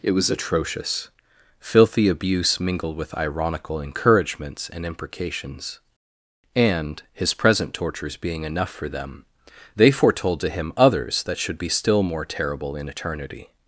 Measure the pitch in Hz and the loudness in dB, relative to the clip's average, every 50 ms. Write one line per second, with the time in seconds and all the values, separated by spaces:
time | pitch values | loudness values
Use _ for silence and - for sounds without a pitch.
0 | - 107 95 95 92 - - - - - 90 82 76 - - - - - - - | 0 2 0 2 2 0 -2 -2 -2 -2 0 0 0 -2 -8 -8 -6 -6 -6 -8
1 | - - _ _ _ _ _ _ _ _ _ _ - - - 113 113 - - 117 | -8 -14 _ _ _ _ _ _ _ _ _ _ -14 4 8 8 8 8 6 2
2 | 107 98 87 80 - 95 92 90 87 - - - 92 92 90 85 - 82 78 78 | 2 2 2 2 0 0 0 2 2 0 0 0 -2 -2 -2 -2 -4 -6 -6 -6
3 | 78 - - - 80 76 73 80 80 82 82 78 - - 78 78 73 73 - - | -8 -6 -4 -4 -4 -2 -2 -2 -2 -2 -2 -4 -6 -6 -6 -6 -6 -8 -8 0
4 | - 120 113 101 82 - - - 76 71 69 - - - - 85 85 85 82 - | 4 6 6 6 4 0 -6 -8 -10 -12 -10 -10 -12 -10 -10 -8 -8 -8 -8 -8
5 | - - - - 90 87 - - - 69 67 65 - - - - _ _ _ _ | -12 -12 -8 -6 -6 -6 -6 -8 -10 -10 -12 -10 -12 -12 -12 -14 _ _ _ _
6 | _ _ _ _ _ _ _ _ _ _ _ 123 117 110 90 82 78 76 78 - | _ _ _ _ _ _ _ _ _ _ _ 2 4 4 2 0 -2 -4 -8 -10
7 | - _ _ - 92 - - - - 113 110 - 78 - - - 90 82 - - | -14 _ _ -4 -4 -4 -2 4 4 4 4 4 0 -6 -4 -4 -4 -4 -4 -6
8 | - 73 - - - 87 82 80 78 78 78 87 90 85 - - 80 71 67 67 | -8 -8 -8 -6 -6 -6 -6 -4 -6 -4 -2 -2 -4 -4 -4 -8 -8 -8 -6 -8
9 | 69 69 67 - - _ _ _ _ - - - - - _ 101 110 139 139 - | -10 -10 -14 -16 -20 _ _ _ _ -20 -20 -20 -20 -14 _ 8 8 8 8 6
10 | - 117 - - - 92 87 76 - 80 - 85 78 78 - - 127 135 107 73 | 4 4 4 2 -2 -2 -2 0 -2 -4 -2 -4 -6 -4 4 6 6 6 6 2
11 | 58 - - - - - 90 - - - 87 - 87 85 - - - 113 104 104 | -2 -4 -6 -6 -4 -6 -6 -4 -4 -6 -6 -6 -4 -4 -4 0 2 2 4 4
12 | 98 90 82 78 76 - - - 78 71 73 71 73 71 71 73 71 69 - - | 2 2 -2 -4 -6 -6 -6 -4 -4 -4 -4 -4 -6 -6 -6 -6 -8 -8 -10 -8
13 | - 85 80 76 71 67 - - - - _ _ _ | -6 -6 -6 -6 -8 -10 -12 -14 -16 -20 _ _ _